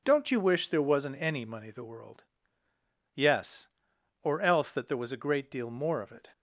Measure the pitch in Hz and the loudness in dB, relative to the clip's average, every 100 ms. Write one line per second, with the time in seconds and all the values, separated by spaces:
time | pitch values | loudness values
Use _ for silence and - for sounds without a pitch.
0 | - 294 294 240 185 175 - 160 143 143 | 4 2 4 2 4 2 2 0 4 2
1 | 139 139 160 147 110 113 110 107 113 113 | 2 -4 -4 -4 -6 -10 -12 -14 -14 -14
2 | 110 - _ _ _ _ _ _ _ _ | -16 -20 _ _ _ _ _ _ _ _
3 | _ - 147 120 - - - _ _ _ | _ 2 4 4 -2 -12 -14 _ _ _
4 | _ _ 160 156 190 170 143 139 120 131 | _ _ -2 2 4 4 2 -4 -4 -4
5 | 120 127 143 143 135 131 117 120 156 147 | -4 -6 -2 -2 -2 -8 -6 -4 -2 -2
6 | 98 117 - _ | -6 -14 -20 _